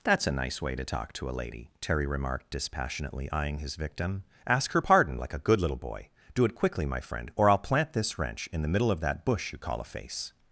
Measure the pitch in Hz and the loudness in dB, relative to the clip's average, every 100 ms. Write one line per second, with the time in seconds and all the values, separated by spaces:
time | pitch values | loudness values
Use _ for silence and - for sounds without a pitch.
0 | - 196 - 69 64 - 71 64 65 64 | 2 2 2 0 -2 -4 -4 -4 -4 -4
1 | 57 - 67 64 58 57 60 _ - 78 | -6 -6 -6 -4 -6 -10 -16 _ -2 0
2 | 71 71 67 65 _ 71 - - 65 - | 0 -2 -2 -4 _ -8 -6 -6 -6 -6
3 | 71 65 67 76 73 73 71 - 76 - | -6 -6 -4 -2 -2 -4 -6 -6 -8 -4
4 | 90 95 - _ - 127 - 170 - 190 | -4 -4 -8 _ -2 0 2 -2 6 6
5 | 85 62 60 73 - 110 82 65 62 52 | 6 -2 -6 -2 4 4 4 0 -6 -10
6 | - _ - - 117 - 190 - 71 64 | -14 _ -8 2 2 4 0 2 -2 -2
7 | - 58 60 - 104 101 - 135 151 - | -4 -8 -4 6 6 6 4 2 2 -2
8 | - - 67 55 - 80 76 98 117 90 | -2 -2 -4 -4 -6 -2 2 4 2 2
9 | 78 71 - 113 - - - 58 58 - | 0 0 0 0 -2 -8 -4 -4 -6 -10
10 | 57 - - _ _ | -10 -10 -12 _ _